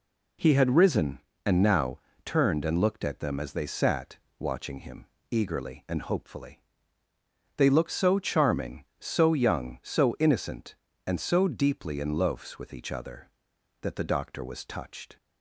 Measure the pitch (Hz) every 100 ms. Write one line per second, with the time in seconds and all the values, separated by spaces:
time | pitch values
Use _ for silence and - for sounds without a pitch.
0 | _ _ _ _ 165 139 127 135 185 127
1 | 73 67 _ _ - 90 104 90 64 -
2 | _ _ - 160 123 76 80 85 107 -
3 | 76 69 73 69 71 82 73 - 131 69
4 | 67 - _ _ 73 65 - 69 80 64
5 | - _ _ 117 101 78 65 65 - 80
6 | - 98 - - 65 - _ _ _ _
7 | _ _ _ _ _ - 139 139 - -
8 | 185 196 - 165 135 71 62 65 _ _
9 | - - 160 156 120 78 62 62 - -
10 | 127 - 156 123 - 58 - _ _ _
11 | - 90 - 175 190 107 139 135 80 73
12 | 73 76 90 64 - - 65 65 - 64
13 | 62 60 - _ _ _ _ _ 95 -
14 | 85 76 69 - 64 67 - - 67 -
15 | - - _ _